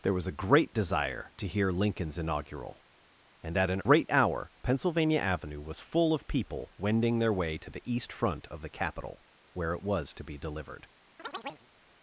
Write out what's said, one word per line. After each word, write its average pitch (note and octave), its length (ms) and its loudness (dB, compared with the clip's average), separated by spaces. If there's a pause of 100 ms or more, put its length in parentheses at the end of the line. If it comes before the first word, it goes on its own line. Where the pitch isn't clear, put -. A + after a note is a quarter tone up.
There G2+ 100 2
was F2+ 120 0
a F#2 200 -4
great C#3 280 4
desire D2 640 0
to G#2 100 -4
hear F#2+ 240 2
Lincoln's F2+ 460 0
inaugural; D2 680 -4 (580)
and E2+ 120 -4
at F#2 140 4
an F#2+ 140 0
great D3 280 4
hour F2+ 400 2 (120)
Pennsylvania D#3 580 2
Avenue D#2+ 400 -2
was D2+ 220 -8
full D#3+ 320 2
of - 140 -4
people D#2 500 -2
wending A2+ 400 2
their A2+ 160 4
way D#2+ 240 0
to - 120 -10
the - 140 -10
east A#2+ 260 -2
front F2 380 -2
of D#2+ 140 -10
the D#2 80 -8
Capitol - 560 -6 (260)
where E2+ 220 0
it - 80 -4
was F#2 320 0
to - 100 -10
be D2 140 -10
delivered. D2+ 500 -8 (1160)